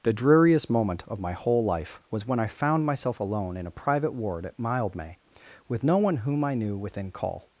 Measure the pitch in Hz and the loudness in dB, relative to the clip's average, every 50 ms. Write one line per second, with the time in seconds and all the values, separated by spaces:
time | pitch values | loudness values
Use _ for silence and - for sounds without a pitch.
0 | - 117 110 107 120 143 151 160 165 170 165 151 - - 117 117 110 101 92 95 | 2 0 0 2 6 6 8 8 8 8 6 4 2 2 2 2 2 2 -2 -4
1 | - - 107 98 92 87 90 - - 120 120 120 113 101 87 82 80 - - - | -6 -8 -8 -6 -4 -4 -4 -2 0 2 2 2 2 2 0 0 -4 -8 -14 -18
2 | _ _ - 110 104 123 131 117 113 107 - - 143 147 156 160 156 151 143 135 | _ _ -6 -6 -2 -2 -2 0 -2 -4 -4 -2 0 0 2 2 0 0 -2 -2
3 | - 127 117 - 107 98 104 104 98 90 90 92 87 85 - - - 139 143 147 | -2 -4 -4 -2 -4 -2 -2 -2 -4 -4 -6 -8 -8 -10 -12 -4 -2 0 0 0
4 | 147 151 - 127 110 104 87 82 87 87 - - 117 113 123 127 117 98 - 87 | 0 -2 -4 -4 -4 -4 -4 -6 -8 -10 -8 -6 -4 -2 -2 -2 -2 -4 -4 -6
5 | 78 80 90 _ _ _ _ - - - - - _ _ 123 110 - 143 175 196 | -10 -12 -14 _ _ _ _ -20 -20 -20 -20 -20 _ _ -4 0 2 2 2 4
6 | 208 196 175 120 104 143 143 147 147 143 135 120 110 104 101 98 101 98 - 101 | 2 2 0 0 -2 -2 -2 0 0 0 0 -2 -2 -2 -4 -4 -6 -8 -8 -8
7 | 98 92 - - - 98 87 90 - _ _ _ | -8 -8 -6 -6 -6 -6 -6 -10 -16 _ _ _